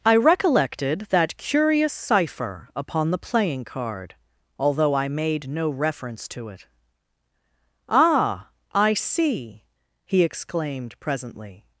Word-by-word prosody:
I 225 Hz, +1 st, +7 dB
recollected 225 Hz, -, +3 dB
that 170 Hz, -3 st, +3 dB
curious 305 Hz, 0 st, +2 dB
cipher 135 Hz, -, -1 dB
upon 155 Hz, +4 st, -2 dB
the 180 Hz, -, -1 dB
playing 175 Hz, -, -1 dB
card, 110 Hz, -8 st, -8 dB, 0.4 s
although 145 Hz, +1 st, +2 dB
I 135 Hz, 0 st, 0 dB
made 155 Hz, 0 st, -2 dB
no 155 Hz, +3 st, -2 dB
reference 140 Hz, -5 st, -4 dB
to 115 Hz, -3 st, -9 dB
it. 95 Hz, -3 st, -16 dB, 1.2 s
"Ah! 310 Hz, +7 st, +4 dB, 0.2 s
I 210 Hz, +1 st, +4 dB
see!" 195 Hz, -, -2 dB, 0.4 s
he 190 Hz, -2 st, +3 dB
exclaimed 150 Hz, -7 st, -5 dB
presently. 115 Hz, -8 st, -7 dB
155 Hz, 110 wpm, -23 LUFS, 130-205 Hz, 1.2 s, I